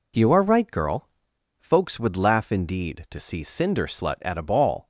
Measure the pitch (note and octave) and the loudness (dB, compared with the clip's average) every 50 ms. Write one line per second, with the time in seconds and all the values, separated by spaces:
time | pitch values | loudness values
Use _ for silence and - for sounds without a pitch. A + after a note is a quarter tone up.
0 | _ _ - A2 A2+ A2+ D#3 F#3+ G3 G3 A3 A#3 A3+ _ - - D#2 D2 E2 D3 | _ _ 2 4 4 6 6 4 4 4 2 2 2 _ -4 -2 -2 -2 -4 -6
1 | _ _ _ _ _ _ _ _ _ _ _ _ _ _ D#3+ F3 F#3+ - - - | _ _ _ _ _ _ _ _ _ _ _ _ _ _ 2 2 2 0 -8 -4
2 | A#2 A2+ F2 F#2 F#2+ G#2 A2 A2+ A2 - A2 F#2+ F2+ D#2+ F#2 F#2 F2+ D#2+ - - | -4 -2 0 2 2 4 2 2 0 -2 -2 -2 -2 -2 -4 -4 -4 -6 -8 -12
3 | D#2+ _ - D2+ - - - E2+ D#2 - - - E3 G3 F#3+ A#2+ D#2+ C#2+ - - | -16 _ -14 -12 -10 -8 -8 -8 -8 -10 -4 -4 -2 0 0 -2 -2 -4 -6 -6
4 | - D#2 C#2 _ - F2+ F2 E2+ D#2+ D#2 G2+ C3 C#3+ A2+ C2+ - _ | -4 -4 -4 _ -6 -6 -6 -6 -4 -2 0 2 2 0 -2 -4 _